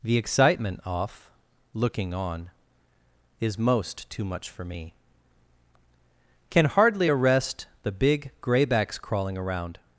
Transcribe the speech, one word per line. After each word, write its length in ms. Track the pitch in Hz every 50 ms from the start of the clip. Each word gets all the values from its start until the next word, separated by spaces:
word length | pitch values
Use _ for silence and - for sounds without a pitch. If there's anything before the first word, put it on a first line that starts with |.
| -
The 140 | 113 117
excitement 600 | 117 113 - - - 135 147 180 - 110 98 92 - -
off 440 | 92 90 87 95 110 - - - - _ _ _ _ _ _ _ _ -
looking 380 | 110 117 120 - 110 95 90 87
on 360 | 92 95 87 82 82 85 87 _ _ _ _ _ _ _ _ _ _ _ _ _ _ _ _ _ _
is 200 | 113 110 101 101
most 500 | 113 123 127 110 92 - - - - _
too 140 | - - 104
much 260 | 95 90 90 - -
for 160 | - - 90
me. 280 | 87 87 85 80 80 _ _ _ _ _ _ _ _ _ _ _ _ _ _ _ _ _ _ _ _ _ _ _ _ _ _ _ _ _ _ _ _
Can 160 | - 170 156
hardly 460 | 143 - 196 220 233 208 196 180 160
arrest 580 | 147 131 127 131 131 131 - - - - - _ _ _ _
the 80 | -
big 400 | 95 95 131 143 151 147 147 131 - _
graybacks 580 | - 123 123 131 143 120 123 110 104 - - -
crawling 380 | - - 113 101 98 95 95
around. 420 | 95 92 92 92 90 85 85 85 - _ _ _